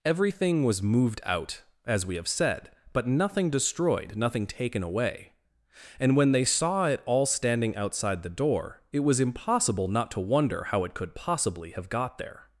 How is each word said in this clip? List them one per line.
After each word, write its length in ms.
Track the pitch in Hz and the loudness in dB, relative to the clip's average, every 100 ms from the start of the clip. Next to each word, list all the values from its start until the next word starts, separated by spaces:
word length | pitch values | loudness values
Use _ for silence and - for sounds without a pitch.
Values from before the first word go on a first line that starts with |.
Everything 600 | 156 165 202 - 180 165 | 0 2 0 2 0 4
was 180 | 127 95 | 2 2
moved 400 | 101 117 123 110 | 2 4 2 0
out, 380 | - 90 - - _ _ | -2 -2 -4 -12 _ _
as 220 | - 104 95 | -2 -2 0
we 80 | |
have 120 | 87 87 | -4 -4
said, 440 | - 156 71 - _ - | -2 -2 -2 -10 _ -4
but 140 | 135 | -2
nothing 460 | 123 135 196 202 175 | 0 0 0 0 0
destroyed, 640 | 139 - - 170 107 87 | 0 0 0 0 0 -2
nothing 320 | 101 117 120 101 | -2 -2 0 -4
taken 340 | - 123 107 | -4 -4 -2
away, 520 | 87 98 117 - - _ _ _ _ - - - | -2 -2 -2 -4 -18 _ _ _ _ -20 -20 0
and 160 | 131 135 | 4 6
when 140 | 139 | 6
they 120 | 131 | 4
saw 440 | 127 - 165 196 170 | 2 0 0 0 0
it 160 | 131 | 0
all 220 | - 123 135 | 0 2 2
standing 480 | - 123 117 113 | 0 2 2 0
outside 480 | 101 101 - 104 92 | -2 -4 -2 -2 -2
the 60 | 87 | -6
door 520 | 87 147 98 85 - _ | -2 0 0 -2 -14 _
it 100 | 143 | 0
was 180 | 147 131 | 2 4
impossible 680 | 131 120 - 240 - 98 92 | 2 0 0 2 2 0 0
not 220 | 110 113 | 0 -2
to 80 | - | -4
wonder 460 | 95 139 139 87 | 0 2 2 -2
how 180 | 90 101 | -2 -2
it 100 | 90 | -2
could 180 | - 90 | -6 -8
possibly 580 | - - 175 - 85 82 | -6 -4 0 0 -2 -10
have 160 | - 90 | -10 -6
got 300 | 113 127 - | -4 -4 -8
there. 300 | - - - _ | -12 -12 -20 _